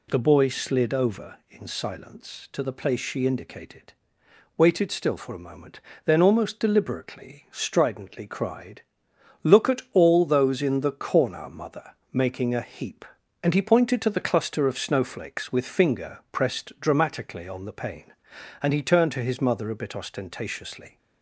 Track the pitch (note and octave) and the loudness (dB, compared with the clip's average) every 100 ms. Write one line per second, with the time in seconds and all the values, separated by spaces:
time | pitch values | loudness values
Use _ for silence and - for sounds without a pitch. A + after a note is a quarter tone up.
0 | _ C3 B2+ D3 C3+ - - B2+ A#2 C3 | _ 0 4 4 4 -2 -2 0 0 0
1 | B2 F#2 D#2 - _ - - - G#2+ F#2+ | -2 -2 -14 -20 _ -18 -12 -8 -8 -8
2 | - - - - - - C3+ C3 D3+ B2 | -16 -20 -20 -20 -12 -8 -8 -4 -2 -2
3 | - C3+ C3 C3 - F#2 - - - _ | -4 -2 0 -2 -6 -16 -16 -20 -20 _
4 | _ _ _ _ _ - E3 E3 G3 - | _ _ _ _ _ 4 4 4 -4 -2
5 | D3 F#2 - F2+ E2+ D#2+ D#2+ - - - | -4 -4 -8 -12 -12 -16 -18 -20 -20 -6
6 | - D#3+ F#3 A3 A3 - G#3+ G#3 D#3+ F2+ | 2 6 6 6 0 -2 2 2 2 -8
7 | - - - - _ - - F3 C3+ G2+ | -10 -18 -18 -20 _ -10 -2 2 2 -2
8 | F#2+ - G#2 - G#2 E2+ F2 - _ _ | -14 -14 -12 -6 -6 -6 -16 -20 _ _
9 | _ _ _ _ D#3 G#3 A3+ C4 - F#3+ | _ _ _ _ 6 6 6 -2 2 6
10 | E3+ E3+ D#3+ C#3+ C3+ C3 C#3 C3+ C#3+ - | 6 6 4 4 4 2 0 0 -2 -4
11 | - F3 A#2+ F2 C#2 D2 - - - _ | 2 2 2 -4 -14 -12 -14 -14 -18 _
12 | _ C3 C3 B2+ B2 A#2+ A2 - A2 - | _ 0 0 0 -2 -2 -4 -10 -12 -12
13 | - _ _ _ E3+ F3+ F#3+ A#3 A#3+ B3 | -20 _ _ _ 0 0 4 4 4 0
14 | A3 G3+ - E3 - - C#3 B2+ - C#3+ | 0 -2 0 0 0 0 0 -2 0 0
15 | B2 - E2 - - B2+ - - F3 G#2 | 0 -6 -10 -10 -4 -4 -2 2 2 2
16 | D2+ - _ - B2+ - - - D#3 C#3+ | -6 -14 _ -2 -2 -2 -14 -4 0 2
17 | D#3+ - G#2+ G2 F2 F#2+ G2 - A#2 D2 | 0 -4 -12 -12 -10 -10 -10 -8 -10 -10
18 | - _ _ - - - C#3+ D3 C3+ F3 | -18 _ _ -20 -20 -4 -2 -2 4 4
19 | E3 C3+ A#2+ B2 B2+ A2 A2 G#2+ G2+ G2+ | 4 0 -4 0 0 0 -4 -6 -8 -10
20 | - - F#2+ - G#2+ - - - - _ | -10 -10 -12 -10 -8 -8 -12 -16 -20 _
21 | _ _ | _ _